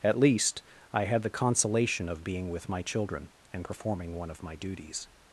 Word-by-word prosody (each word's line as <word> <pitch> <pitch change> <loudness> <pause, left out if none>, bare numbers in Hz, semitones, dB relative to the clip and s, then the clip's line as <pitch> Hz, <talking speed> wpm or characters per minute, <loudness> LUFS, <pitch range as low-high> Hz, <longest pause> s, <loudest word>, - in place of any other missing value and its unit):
At 105 +2 +5
least, 130 -4 +6 0.3
I 100 0 +2
had 115 +3 +3
the 110 - -1
consolation 115 -6 +3
of 80 -1 -6
being 90 0 -4
with 85 +2 -7
my 90 -2 -2
children 100 +3 -3 0.2
and - - -7
performing 90 -6 -5
one 85 -1 -7
of 80 +1 -14
my 80 -3 -9
duties." 95 -4 -7
95 Hz, 190 wpm, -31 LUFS, 85-110 Hz, 0.3 s, least